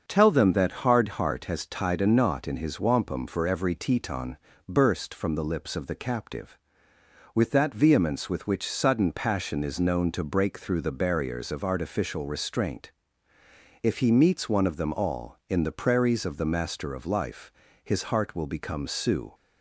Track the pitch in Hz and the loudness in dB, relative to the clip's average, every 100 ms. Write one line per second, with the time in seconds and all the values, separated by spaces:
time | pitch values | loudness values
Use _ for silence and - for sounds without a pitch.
0 | - 196 214 143 101 92 92 - 127 123 | 0 6 6 8 6 6 2 2 4 4
1 | 113 - 82 65 - 82 - - 92 87 | 4 -2 -2 -2 -4 -6 -6 -4 -2 2
2 | 101 120 113 67 - 67 78 71 104 123 | 4 4 2 -2 -6 -4 -6 -2 2 2
3 | - 65 64 85 85 90 90 85 - 123 | 0 -6 -4 -2 0 0 -2 -2 -2 -2
4 | - 65 64 69 _ _ - 92 135 90 | -2 -6 -8 -10 _ _ -4 2 2 0
5 | - - 87 78 78 80 - 87 69 76 | -6 -6 -4 -2 -2 -4 -6 -10 -8 -8
6 | - 120 - 57 - - _ _ _ _ | -4 -6 -6 -12 -12 -20 _ _ _ _
7 | _ _ - 113 117 139 147 107 151 139 | _ _ -4 0 2 2 0 4 6 6
8 | 82 71 - 87 - 98 - - 139 120 | 4 -2 -4 -4 0 -2 -2 0 0 2
9 | 90 - 120 98 - 73 73 69 87 87 | 0 0 -2 -2 -2 -4 -4 0 2 2
10 | 87 85 76 95 98 - - 87 76 67 | 0 -2 -2 0 0 -2 -4 -2 -2 -2
11 | 90 85 65 62 58 73 98 92 82 - | -2 0 -2 -6 -8 -6 -2 -4 -4 -4
12 | 95 82 71 73 - - 92 60 - _ | -4 -4 -6 -6 -4 -4 -4 -6 -16 _
13 | _ _ _ _ _ - - _ 117 - | _ _ _ _ _ -20 -20 _ -4 2
14 | 123 117 170 185 - 104 95 78 78 76 | 4 6 4 2 0 2 2 0 -4 -2
15 | 95 64 58 - _ 92 80 - 123 123 | -4 -4 -10 -18 _ 0 0 -2 0 2
16 | 123 117 90 73 80 85 85 - 73 65 | 2 0 -4 -4 -2 -2 -4 -6 -8 -8
17 | 73 101 67 - - _ _ _ - 104 | -4 -4 -4 -10 -20 _ _ _ -4 -4
18 | - 113 104 87 76 82 - 76 71 - | 0 -2 -2 -4 -4 -6 -6 -6 -6 -4
19 | - 80 53 _ _ _ | -2 -2 -4 _ _ _